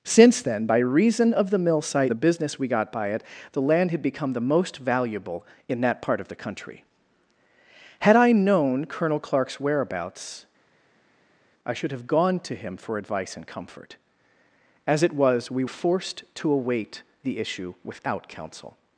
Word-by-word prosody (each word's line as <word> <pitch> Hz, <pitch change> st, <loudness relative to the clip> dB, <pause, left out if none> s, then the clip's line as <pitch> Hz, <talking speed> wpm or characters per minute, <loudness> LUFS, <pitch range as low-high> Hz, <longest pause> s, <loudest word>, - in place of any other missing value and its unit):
Since 230 Hz, +1 st, +8 dB
then, 105 Hz, +2 st, -3 dB
by 115 Hz, +1 st, +3 dB
reason 230 Hz, -, +4 dB
of 205 Hz, -2 st, +1 dB
the 205 Hz, -, +3 dB
mill 165 Hz, -3 st, +2 dB
site 140 Hz, -5 st, +1 dB
the 115 Hz, -, 0 dB
business 155 Hz, +1 st, 0 dB
we 135 Hz, -, -2 dB
got 110 Hz, -4 st, -1 dB
by 110 Hz, -4 st, -4 dB
it, 110 Hz, +2 st, -4 dB, 0.3 s
the 140 Hz, -, -2 dB
land 165 Hz, +5 st, +3 dB
had 170 Hz, -, -3 dB
become 140 Hz, -1 st, -3 dB
the 120 Hz, -, -4 dB
most 160 Hz, +8 st, +1 dB
valuable 120 Hz, -9 st, -3 dB, 0.2 s
in -, -, -4 dB
that -, -, 0 dB
part -, -, -1 dB
of -, -, -11 dB
the -, -, -12 dB
country. -, -, -12 dB, 1.2 s
Had 210 Hz, +2 st, +7 dB
I 240 Hz, 0 st, +8 dB
known 170 Hz, -, +3 dB
Colonel 155 Hz, -4 st, -2 dB
Clark's 135 Hz, -2 st, -2 dB
whereabouts, 95 Hz, -11 st, -4 dB, 1.2 s
I 120 Hz, -, -3 dB
should 145 Hz, +6 st, -5 dB
have 120 Hz, -2 st, -10 dB
gone 175 Hz, +3 st, +2 dB
to 135 Hz, -9 st, -8 dB
him 90 Hz, -2 st, -11 dB
for 110 Hz, -2 st, -7 dB
advice 100 Hz, -2 st, -6 dB
and -, -, -15 dB
comfort. -, -, -15 dB, 0.9 s
As 150 Hz, +3 st, +2 dB
it 175 Hz, -, +4 dB
was, 130 Hz, -4 st, +1 dB
we 130 Hz, 0 st, -2 dB
forced 180 Hz, +7 st, -3 dB
to 165 Hz, -5 st, -2 dB
await 125 Hz, -6 st, -2 dB, 0.2 s
the -, -, -5 dB
issue 90 Hz, -1 st, -6 dB
without -, -, -7 dB
counsel. -, -, -15 dB
140 Hz, 170 wpm, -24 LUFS, 120-170 Hz, 1.2 s, Since